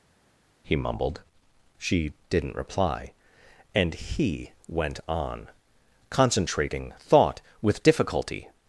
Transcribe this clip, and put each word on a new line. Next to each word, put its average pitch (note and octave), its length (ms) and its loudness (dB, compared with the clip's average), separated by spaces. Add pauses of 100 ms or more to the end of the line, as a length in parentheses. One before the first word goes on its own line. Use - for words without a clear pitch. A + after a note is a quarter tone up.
(640)
he D#2 100 0
mumbled. B1 460 -4 (560)
She D#2+ 360 -2 (160)
didn't C#2+ 260 -2
reply. C#2+ 560 -4 (640)
And F2 180 2
he D2 580 -4 (160)
went D2+ 400 -4
on, B1+ 400 -6 (640)
concentrating D#2 880 0
thought A#2 420 4 (200)
with G#2 220 0
difficulty. - 640 2 (200)